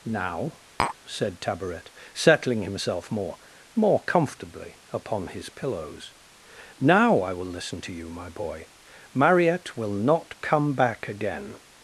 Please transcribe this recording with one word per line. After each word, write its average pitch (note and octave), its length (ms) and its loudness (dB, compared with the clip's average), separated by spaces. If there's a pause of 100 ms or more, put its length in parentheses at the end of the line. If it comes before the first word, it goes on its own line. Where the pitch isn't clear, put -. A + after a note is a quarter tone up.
"Now," G2 540 -4 (480)
said - 360 -6
Tabaret, F#2 500 -6 (220)
settling B2+ 500 4
himself F#2 460 -4
more G2 280 -4 (360)
more G3+ 300 4
comfortably E2+ 760 -2 (120)
upon G2 380 -6
his - 200 -12
pillows E2 640 -8 (640)
"now F3+ 440 6
I F#2 120 -2
will F2+ 140 -6
listen F2 360 -8
to F#2+ 100 -10
you, E2 180 -10
my F2 180 -12
boy. D#2+ 380 -10 (460)
Mariette E3+ 640 4
will G#2+ 160 -4
not C3+ 480 0
come D3 340 2
back B2 320 0
again." G#2 540 -6 (240)